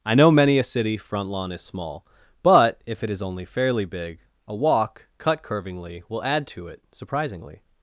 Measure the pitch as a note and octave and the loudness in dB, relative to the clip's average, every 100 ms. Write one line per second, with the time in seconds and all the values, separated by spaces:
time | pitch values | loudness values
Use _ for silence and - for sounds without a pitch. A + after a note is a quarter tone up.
0 | - B2 D#3+ D3+ C#3+ C#3 A#2+ B2 A2 A2 | 4 6 8 8 6 4 0 -2 -4 -4
1 | - G2+ G2 G2 F#2 F2 - F#2+ E2 C#2+ | -6 -8 -6 -8 -8 -10 -12 -10 -10 -12
2 | _ _ _ _ E3+ F3 A#2 - - A2 | _ _ _ _ 6 8 6 0 -12 -8
3 | G#2+ G2 F#2+ F#2 F2+ - C3 A#2+ F#2+ F2+ | -6 -6 -6 -8 -8 -2 -2 -2 -4 -8
4 | E2+ E2 _ _ - G#2+ D3+ B2 G#2+ - | -10 -12 _ _ -12 -4 0 0 0 -8
5 | _ _ D#3+ D#3 - G#2+ F#2 F2+ F2 E2+ | _ _ -4 -4 -6 -8 -8 -12 -12 -14
6 | - A2 B2+ D3+ C#3+ - E2+ - _ - | -10 -8 -4 -4 -6 -12 -14 -16 _ -20
7 | A2 C#3 D3+ F2+ C#2+ D#2+ _ _ | -8 -6 -6 -10 -16 -20 _ _